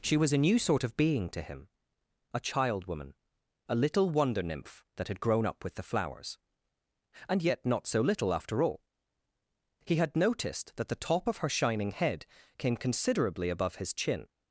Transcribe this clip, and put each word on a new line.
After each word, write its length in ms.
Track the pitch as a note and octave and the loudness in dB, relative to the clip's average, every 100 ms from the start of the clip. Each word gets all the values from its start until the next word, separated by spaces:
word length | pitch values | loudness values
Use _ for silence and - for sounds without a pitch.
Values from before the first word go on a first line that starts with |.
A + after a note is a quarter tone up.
She 160 | - D3+ | 2 2
was 160 | D#3 | 4
a 40 | C#3 | 4
new 200 | D3+ A#3 | 4 4
sort 260 | - C#3 | 4 2
of 140 | A#2+ - | 2 2
being 320 | D#3 C#3 F2 | 2 2 -2
to 120 | - | -6
him, 280 | D#2+ C#2 - _ _ _ _ _ _ | -8 -12 -16 _ _ _ _ _ _
a 60 | B2 | -8
child 480 | - C#3 C3 G2+ F#2 | -4 0 0 0 -4
woman, 260 | D#2 C#2 - _ _ _ _ - | -8 -8 -16 _ _ _ _ -2
a 60 | |
little 340 | A#2+ D3 - F#3+ | 0 2 2 2
wonder 320 | D3 C#3 G2+ | 2 2 0
nymph 420 | E2+ D2+ - - _ | -2 -6 -10 -20 _
that 120 | - F#2+ | -10 -6
had 120 | F#2+ | -2
grown 260 | A2+ A2 | 2 2
up 180 | G#2+ - | 2 -2
with 120 | F2+ | -10
the 80 | - | -10
flowers. 540 | - A2+ E2 B1+ - - _ _ _ _ _ _ _ - - | -4 -4 -4 -8 -14 -14 _ _ _ _ _ _ _ -20 -2
And 120 | F#3+ | 0
yet 220 | D#3+ A#2+ | 0 0
not 200 | B2 B2 | 0 -2
so 160 | - A2+ | 0 2
little 320 | C3+ G#3 G2 | 2 2 0
after 300 | E2+ - A2 | 0 -2 0
all. 180 | D#3 D#2+ _ _ _ _ _ _ _ _ _ _ | 0 -2 _ _ _ _ _ _ _ _ _ _
He 120 | - E3 | -2 0
had 180 | D#3+ | 2
noticed 580 | D#3+ G3 A#3+ F2 - - | 2 2 2 -4 -8 -12
that 120 | - A#2 | -8 -6
the 140 | - | -6
top 280 | - E3+ A#3+ | 0 0 0
of 100 | - | -2
her 120 | C#3+ | -2
shining 420 | - B2+ A2 G2+ | 0 0 2 -2
head 360 | - E3 E2+ - - - - | 0 -2 -2 -10 -20 -20 -4
came 200 | B2+ A#2+ | -2 0
considerably 720 | B2+ - - A3+ A2 F2 F2 | 0 0 2 4 2 2 -2
above 260 | F2 F#2 | 0 -2
his 180 | - F#2 | -2 -8
chin. 340 | - - G2 G#1 _ _ | -4 -2 -2 -6 _ _